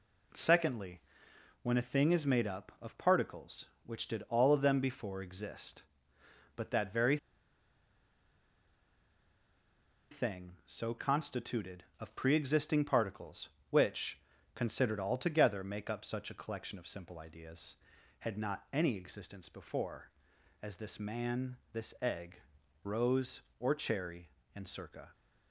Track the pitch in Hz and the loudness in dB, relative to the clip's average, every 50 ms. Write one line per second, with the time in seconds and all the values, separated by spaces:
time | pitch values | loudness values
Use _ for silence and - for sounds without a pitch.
0 | _ _ _ _ _ _ - - - - 170 170 170 147 123 110 98 90 87 - | _ _ _ _ _ _ -10 -2 6 6 6 6 6 0 -2 -2 -6 -8 -8 -12
1 | _ _ - - - - - - - - _ _ _ 120 123 123 123 - - 139 | _ _ -20 -20 -20 -20 -20 -20 -20 -20 _ _ _ 4 4 4 2 2 2 4
2 | 143 160 175 165 147 143 131 120 110 104 92 98 - - - _ - 113 - - | 6 6 4 4 4 2 2 2 2 0 -2 -4 -8 -12 -18 _ -14 -12 -12 2
3 | - 180 185 156 113 - - 82 76 - - - - - _ _ _ - 113 - | 6 6 6 6 4 0 -4 -12 -12 -10 -12 -12 -12 -16 _ _ _ -8 -6 -6
4 | - - 113 104 104 _ 117 117 127 139 147 143 135 139 139 135 127 131 123 - | -4 -4 -4 -4 -2 _ 4 6 6 6 6 6 6 4 4 4 2 0 -2 -4
5 | - 101 95 95 95 92 90 90 104 92 71 - - - - - - _ _ _ | -8 -6 -6 -6 -6 -8 -6 -6 -6 -6 -6 -8 -10 -10 -10 -12 -20 _ _ _
6 | _ _ _ _ - - - - - _ _ - 107 - - 113 104 101 98 117 | _ _ _ _ -20 -20 -20 -20 -20 _ _ -8 -4 0 0 0 0 2 2 2
7 | 120 127 147 151 _ _ _ _ _ _ _ _ _ _ _ _ _ _ _ _ | 4 4 2 2 _ _ _ _ _ _ _ _ _ _ _ _ _ _ _ _
8 | _ _ _ _ _ _ _ _ _ _ _ _ _ _ _ _ _ _ _ _ | _ _ _ _ _ _ _ _ _ _ _ _ _ _ _ _ _ _ _ _
9 | _ _ _ _ _ _ _ _ _ _ _ _ _ _ _ _ _ _ _ _ | _ _ _ _ _ _ _ _ _ _ _ _ _ _ _ _ _ _ _ _
10 | _ _ - - 127 110 95 90 90 90 90 - _ - - - 117 113 120 - | _ _ -4 -2 -2 0 0 -4 -10 -14 -16 -18 _ -10 -8 -4 -4 -4 -4 -2
11 | - - 139 156 147 - - 127 - - - 113 98 95 90 92 - _ _ _ | 2 2 2 2 0 -2 -4 -6 -4 -2 -4 -4 -4 -4 -12 -14 -16 _ _ _
12 | 113 - _ - - 131 147 156 147 127 147 151 - - 156 151 143 - 139 123 | -14 -14 _ 0 2 4 4 4 2 2 2 2 2 2 2 2 2 4 4 4
13 | 107 98 - - 87 80 - - - - _ _ _ _ - 151 127 104 - - | 4 2 -4 -10 -14 -12 -10 -12 -14 -14 _ _ _ _ 4 4 4 4 0 -4
14 | - - - - _ _ _ _ _ _ _ - 120 113 - - 135 107 110 98 | -6 -6 -8 -12 _ _ _ _ _ _ _ -2 -2 -2 2 2 2 2 2 -2
15 | 95 98 120 127 - 175 147 156 143 117 98 98 95 98 101 107 104 - 107 101 | 0 0 -2 0 0 0 6 6 6 6 6 0 -4 -4 -6 -6 -4 -4 -6 -6
16 | - - - 104 - - - - - - 104 95 - - - 92 85 - - 98 | -4 -6 -6 -6 -6 -8 -12 -10 -6 -6 -6 -6 -6 -10 -12 -10 -10 -10 -10 -10
17 | 90 - 90 82 80 82 80 82 82 80 85 - - - - _ _ - - - | -10 -10 -12 -12 -12 -12 -14 -14 -14 -12 -12 -12 -12 -14 -16 _ _ -20 -20 -20
18 | - - _ _ - 117 101 104 107 104 98 - - _ - 143 170 147 110 95 | -20 -20 _ _ -6 -4 -2 -2 -2 -2 -4 -4 -8 _ 0 2 2 2 0 -2
19 | 90 85 - 110 98 - - 95 87 - - 98 - - - 135 104 90 78 67 | -6 -10 -10 -10 -10 -10 -12 -12 -14 -14 -14 -16 -12 -4 -2 -2 -2 -2 -6 -12
20 | - - _ _ _ _ _ _ _ _ _ _ - 107 95 - 110 104 - - | -14 -18 _ _ _ _ _ _ _ _ _ _ -8 -8 -8 -8 -8 -8 -6 -6
21 | 104 104 110 120 120 120 120 123 131 127 123 - _ _ - 113 113 - - - | -6 -4 -4 -2 -2 0 0 -2 -2 -4 -8 -12 _ _ -6 -4 -4 -4 -6 -2
22 | 127 123 98 85 87 85 - - - - - - _ _ _ _ _ 101 104 113 | -2 -2 -2 -2 -8 -12 -14 -20 -20 -20 -20 -20 _ _ _ _ _ -2 0 2
23 | 120 123 127 131 131 - - - _ _ _ _ 123 127 151 147 - - 113 98 | 4 4 4 2 2 -2 -8 -12 _ _ _ _ 0 0 0 0 0 0 0 0
24 | 92 87 85 87 87 - _ _ _ _ _ 104 95 - - - 87 - - 78 | -2 -6 -8 -12 -14 -18 _ _ _ _ _ -10 -8 -8 -8 -8 -10 -10 -12 -16
25 | 71 - - _ _ _ _ _ _ _ | -16 -16 -20 _ _ _ _ _ _ _